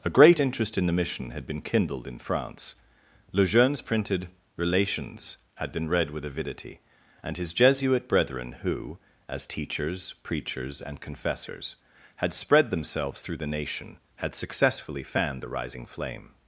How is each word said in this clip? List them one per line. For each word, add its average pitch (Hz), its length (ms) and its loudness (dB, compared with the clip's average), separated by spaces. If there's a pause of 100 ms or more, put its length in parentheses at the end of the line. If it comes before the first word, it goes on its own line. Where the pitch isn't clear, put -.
A - 60 0
great 156 320 10
interest 123 380 0
in 90 100 2
the 85 60 2
mission 82 380 -2
had 69 140 -8
been 76 160 -6
kindled 71 460 0
in 62 120 -12
France. - 560 -6 (580)
Le 95 120 6
Jeune's 123 360 4
printed 98 480 -2 (260)
Relations 87 840 0 (180)
had 73 180 -8
been 80 160 -4
read 82 220 2
with 76 120 -6
avidity; 69 560 -8 (440)
and 78 160 -6
his 85 160 -4
Jesuit 131 520 4
brethren, 67 540 0
who, 76 380 -4 (300)
as 69 180 -4
teachers, 78 680 -4 (100)
preachers, 69 580 -6
and 73 180 -10
confessors, - 760 -6 (400)
had 90 180 0
spread 143 380 4
themselves 76 500 -2
through 85 160 -6
the 78 80 -4
nation, 73 520 -6 (180)
had 78 180 -6
successfully - 680 0
fanned 71 380 -4
the 60 60 -10
rising 62 380 -6
flame. 60 480 -10 (140)